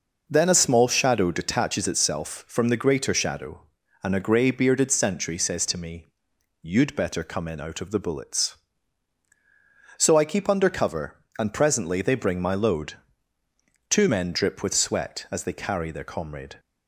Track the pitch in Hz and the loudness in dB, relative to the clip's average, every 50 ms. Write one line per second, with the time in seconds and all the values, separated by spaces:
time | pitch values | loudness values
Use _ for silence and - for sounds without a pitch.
0 | _ _ _ _ _ _ 143 151 170 185 180 - - - 127 117 123 123 - - | _ _ _ _ _ _ 2 4 4 6 4 4 4 4 6 6 6 6 4 2
1 | - 131 123 104 92 87 80 - - - - 123 107 80 - 110 92 98 - - | 2 2 4 4 2 2 2 -2 -4 -2 0 0 0 0 -2 -2 -2 -2 0 0
2 | - - 78 76 78 - - - - _ - - 117 120 120 113 117 135 139 131 | 0 0 -2 -6 -6 -10 -12 -14 -16 _ -2 0 0 0 0 2 2 2 2 2
3 | - - 92 - - 87 71 69 65 76 82 - _ _ _ _ _ _ _ _ | 0 -2 -2 0 -2 -2 -4 -6 -10 -12 -14 -16 _ _ _ _ _ _ _ _
4 | - 98 95 98 92 - 110 117 127 131 123 - 131 127 131 131 135 131 - - | -2 -2 -2 0 2 4 4 4 4 2 2 2 2 4 4 4 2 0 2 0
5 | - 104 90 - - - 82 92 - - 90 85 - - - 90 85 82 85 82 | 0 0 -2 -4 -6 -6 -4 -4 -2 -2 -2 -4 -2 -4 -4 -6 -8 -10 -12 -14
6 | 78 _ _ _ _ _ _ _ _ _ _ _ - 80 87 113 147 143 - - | -16 _ _ _ _ _ _ _ _ _ _ _ -10 0 2 2 2 2 0 -4
7 | 90 82 - 85 80 - - 95 85 82 80 76 73 82 85 - 92 90 107 101 | -4 -2 -4 -6 -8 -6 -6 -6 -6 -6 -8 -8 -8 -10 -8 -10 -8 -4 -4 -2
8 | - 90 78 67 - _ - - - - - _ _ _ _ _ _ _ _ _ | -2 -2 -6 -6 -10 _ -4 -4 -4 -4 -6 _ _ _ _ _ _ _ _ _
9 | _ _ _ _ _ _ _ _ _ _ _ _ _ _ _ _ _ - - - | _ _ _ _ _ _ _ _ _ _ _ _ _ _ _ _ _ -20 -6 0
10 | - - 160 151 156 156 - 202 190 - 202 196 196 185 - - 120 92 82 78 | 4 6 6 6 4 4 0 0 0 2 2 4 2 2 2 2 -2 0 0 -4
11 | 71 71 - _ _ _ _ - 110 104 - - 147 151 139 123 82 80 90 92 | -8 -8 -12 _ _ _ _ -4 -4 -4 2 2 2 2 2 0 -2 -2 -2 0
12 | 98 - 131 120 - 101 90 90 90 90 95 98 107 110 90 76 76 - - - | 0 0 -2 0 0 -2 -2 0 -2 -2 0 0 2 0 0 0 -4 -10 -14 -20
13 | _ _ _ _ _ _ _ _ _ _ _ _ _ _ _ _ _ _ - - | _ _ _ _ _ _ _ _ _ _ _ _ _ _ _ _ _ _ 2 2
14 | 208 180 117 92 87 87 85 - 98 92 - - - 95 - - - - 110 92 | 4 4 2 0 0 -2 -2 0 0 0 0 -2 -6 -2 0 0 0 0 -2 -2
15 | - - - - - - 101 92 - - 87 - - - 104 90 82 80 76 76 | -4 -4 -10 -14 -10 -8 -8 -6 -6 -6 -8 -6 -4 -4 -2 -2 -4 -6 -6 -10
16 | 71 - - 92 82 76 73 71 67 69 - - _ _ _ _ _ | -12 -8 -8 -8 -8 -8 -10 -12 -12 -14 -16 -20 _ _ _ _ _